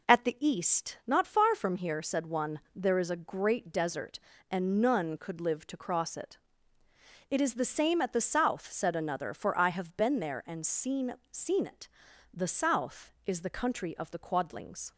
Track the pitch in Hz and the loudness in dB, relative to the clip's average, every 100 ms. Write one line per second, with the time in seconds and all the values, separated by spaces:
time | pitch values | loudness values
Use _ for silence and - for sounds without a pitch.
0 | - 240 247 - 294 202 - - - - | 8 8 6 2 0 2 0 -2 -4 -12
1 | - 294 370 427 427 427 190 175 175 156 | 0 0 2 4 4 4 0 -2 -2 -4
2 | - 175 160 160 151 151 _ - 190 185 | -2 -4 -2 -4 -2 -6 _ -2 2 2
3 | 175 175 160 190 202 202 170 180 170 156 | 2 -4 -6 0 2 0 -2 -2 -2 -2
4 | - - - - _ 190 185 196 247 233 | -8 -14 -20 -20 _ -2 2 4 4 4
5 | 165 160 - 165 170 151 - 175 - 170 | 0 -4 -6 -2 -2 -2 -6 -12 -2 0
6 | 165 147 - - _ _ _ _ _ _ | 0 -6 -12 -16 _ _ _ _ _ _
7 | - - _ 269 277 226 247 - 311 339 | -20 -20 _ 0 0 0 -2 2 2 2
8 | 262 233 - 294 311 147 - - 185 165 | 2 0 0 2 2 0 -8 -2 0 0
9 | 156 139 113 - 208 - 180 175 170 - | -2 -4 -6 -2 -2 2 2 2 -8 0
10 | 220 277 156 127 - 165 165 - 262 269 | 0 2 -2 -6 -6 -8 -6 -4 -2 -2
11 | 247 - _ - - 381 170 - - _ | -2 -6 _ -12 -2 0 -2 -6 -20 _
12 | - - - 170 175 - 320 240 135 - | -20 -20 -18 -6 -4 0 0 0 -2 -10
13 | - _ - 180 175 - 247 240 170 - | -20 _ -6 -4 -6 -2 -2 -2 -6 -6
14 | 165 170 - 180 170 - - 190 - | -8 -8 -2 0 0 -8 -12 -14 -14